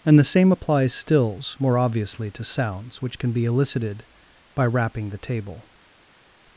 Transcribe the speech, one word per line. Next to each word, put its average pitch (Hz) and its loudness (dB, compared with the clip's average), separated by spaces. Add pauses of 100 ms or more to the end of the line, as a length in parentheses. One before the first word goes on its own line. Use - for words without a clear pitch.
And 151 8
the 147 8
same 185 4
applies 143 0
stills 120 0
more 131 2
obviously 113 -2
to 113 -10
sounds 110 -6
which 127 -8
can 123 -2
be 117 0
elicited 117 -2 (500)
by 131 2
rapping 113 -2
the 104 -10
table. 104 -10 (880)